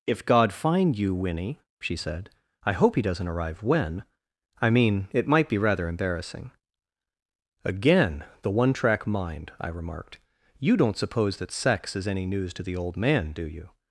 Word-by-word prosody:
"If -, -, -2 dB
God 115 Hz, -4 st, +6 dB
find 165 Hz, -, +2 dB
you, 100 Hz, -2 st, 0 dB
Winnie," 90 Hz, -1 st, -4 dB, 0.2 s
she -, -, -3 dB
said, 90 Hz, +7 st, -7 dB, 0.3 s
"I -, -, +1 dB
hope 220 Hz, +2 st, +4 dB
He -, -, +3 dB
doesn't 90 Hz, -4 st, -3 dB
arrive 85 Hz, +2 st, -6 dB
when 105 Hz, -, 0 dB, 0.6 s
I 120 Hz, -, +5 dB
mean, 110 Hz, -5 st, +4 dB
it 120 Hz, -, 0 dB
might 155 Hz, +1 st, +5 dB
be 110 Hz, -, +1 dB
rather 100 Hz, -4 st, +1 dB
embarrassing?" 85 Hz, 0 st, -5 dB, 1.1 s
"Again 100 Hz, -, +3 dB, 0.2 s
the 100 Hz, -, -1 dB
one 125 Hz, +5 st, +4 dB
track 120 Hz, -5 st, +1 dB
mind," 95 Hz, -7 st, -5 dB
I -, -, -6 dB
remarked. 85 Hz, +1 st, -11 dB, 0.4 s
"You -, -, +4 dB
don't -, -, +3 dB
suppose 100 Hz, -4 st, -1 dB
that 90 Hz, -, -9 dB
sex -, -, 0 dB
is 100 Hz, +1 st, -5 dB
any 95 Hz, -2 st, -3 dB
news 95 Hz, -2 st, -4 dB
to -, -, -9 dB
the 90 Hz, -, -6 dB
Old 90 Hz, -1 st, -5 dB
Man, 115 Hz, -, +1 dB
do 85 Hz, +1 st, -7 dB
you? 75 Hz, -, -14 dB
100 Hz, 175 wpm, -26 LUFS, 85-120 Hz, 1.1 s, God